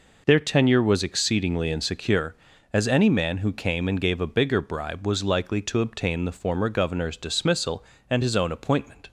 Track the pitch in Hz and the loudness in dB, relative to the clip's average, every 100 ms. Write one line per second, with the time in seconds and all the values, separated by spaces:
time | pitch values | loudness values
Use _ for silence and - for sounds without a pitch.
0 | _ _ - 151 151 143 131 127 110 98 | _ _ 4 4 4 2 4 4 4 2
1 | 92 - - 110 92 85 82 80 - 87 | 0 -4 0 0 0 0 -2 -2 -4 -4
2 | - 98 78 - - _ _ 107 110 135 | 0 0 0 -12 -20 _ _ -2 2 4
3 | 214 117 82 92 104 95 95 85 92 95 | 4 4 0 -2 -4 -2 -2 0 0 0
4 | 90 87 85 117 139 113 - 78 76 87 | 0 0 -2 0 0 0 -2 -8 -8 -6
5 | 101 98 98 92 90 104 101 117 113 - | -4 -2 0 -2 -2 -6 -2 -2 -2 -4
6 | 92 85 90 - 95 87 110 104 87 90 | -4 -2 -4 -4 -4 -2 -2 0 -2 -2
7 | 82 - 80 - 156 170 - 82 - - | -4 -6 -6 -2 -2 -2 -4 -8 -12 -20
8 | _ 123 123 110 87 78 - 143 - - | _ -2 0 0 0 -4 -2 -2 -2 -20
9 | - | -20